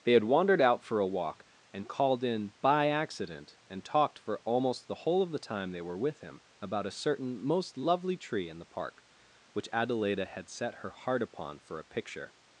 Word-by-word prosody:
They 120 Hz, -, +6 dB
had 120 Hz, -, +9 dB
wandered 175 Hz, -, +6 dB
out 120 Hz, -1 st, +6 dB
for 110 Hz, -, 0 dB
a 100 Hz, -, +3 dB
walk, 95 Hz, -2 st, -4 dB, 0.3 s
and 100 Hz, +3 st, -9 dB
called 130 Hz, -2 st, +2 dB
in 110 Hz, -5 st, -1 dB
"by 145 Hz, +2 st, +6 dB
accident," 100 Hz, -, -3 dB
and 95 Hz, 0 st, -10 dB
talked 150 Hz, -1 st, +3 dB
for 105 Hz, -, -5 dB
almost 125 Hz, +2 st, +1 dB
the -, -, -5 dB
whole 175 Hz, +4 st, +2 dB
of 185 Hz, -3 st, 0 dB
the 145 Hz, -, -3 dB
time 100 Hz, -4 st, -5 dB
they 90 Hz, -1 st, -8 dB
were 90 Hz, +1 st, -7 dB
with 150 Hz, +9 st, -2 dB
him -, -, -15 dB, 0.2 s
about 100 Hz, -2 st, -3 dB
a 100 Hz, -, -4 dB
certain 130 Hz, 0 st, -2 dB
most 170 Hz, +1 st, 0 dB
lovely 180 Hz, +6 st, +1 dB
tree 90 Hz, -, -4 dB
in 80 Hz, +1 st, -14 dB
the 85 Hz, -, -14 dB
park, -, -, -9 dB, 0.5 s
which -, -, -5 dB
Adelaida 110 Hz, -4 st, +1 dB
had -, -, -12 dB
set -, -, -5 dB
her -, -, -9 dB
heart 130 Hz, -1 st, -2 dB
upon 110 Hz, -, -7 dB
for -, -, -11 dB
a -, -, -12 dB
picture. -, -, -8 dB
120 Hz, 210 wpm, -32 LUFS, 100-150 Hz, 0.5 s, had